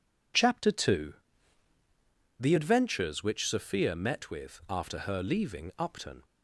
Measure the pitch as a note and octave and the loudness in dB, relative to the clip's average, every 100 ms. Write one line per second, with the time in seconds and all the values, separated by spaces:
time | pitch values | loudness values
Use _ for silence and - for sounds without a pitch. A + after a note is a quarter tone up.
0 | _ _ _ - A#3+ A#3+ G#3+ - - F2 | _ _ _ 4 4 4 0 2 2 2
1 | D2+ - _ _ _ _ _ _ _ _ | 0 -12 _ _ _ _ _ _ _ _
2 | _ _ _ _ B2+ F3 D3+ A#3+ B3 - | _ _ _ _ 2 2 6 4 4 0
3 | E2+ D2 G#2 - - G#2+ - G2 C3 E2+ | -2 -2 -4 -2 -2 -4 -2 0 0 0
4 | G#2 - - D2+ C2+ - - F#2 E2+ E2 | -2 -4 -8 -10 -10 -16 -6 -4 -4 -8
5 | F2 F#2+ F#2 G3 F#3 C#2+ E2+ - E3+ - | -4 -4 -2 -2 -4 -8 -12 -6 -8 -6
6 | - B1+ _ _ | -16 -16 _ _